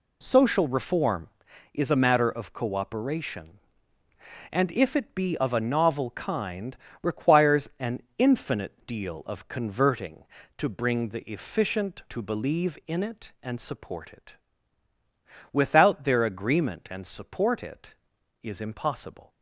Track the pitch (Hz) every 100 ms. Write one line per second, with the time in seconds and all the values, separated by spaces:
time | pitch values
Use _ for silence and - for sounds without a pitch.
0 | _ _ - 262 262 - 151 127 - 180
1 | 135 90 76 _ _ - _ - 135 139
2 | 127 123 117 117 110 - 113 98 98 110
3 | 123 160 - 98 82 92 _ _ _ _
4 | _ _ - - - 175 180 - 262 294
5 | - - 185 165 135 117 110 151 165 147
6 | 123 - - 156 98 90 117 - - -
7 | 170 - - 151 151 147 - _ 123 120
8 | _ - 269 262 - 113 95 _ - 113
9 | 92 80 - 104 - 127 113 98 139 123
10 | 90 78 - - - - 143 95 120 120
11 | 113 110 - 104 - - 208 220 202 -
12 | - 123 101 107 131 165 180 147 - 170
13 | 208 226 - _ 127 120 - 135 - 85
14 | - - - - _ _ _ _ _ _
15 | _ _ _ - - 135 139 156 196 -
16 | 143 123 113 90 104 160 135 82 - 95
17 | 95 - - - 208 240 80 - - _
18 | _ _ _ _ 113 95 110 107 156 135
19 | - - - _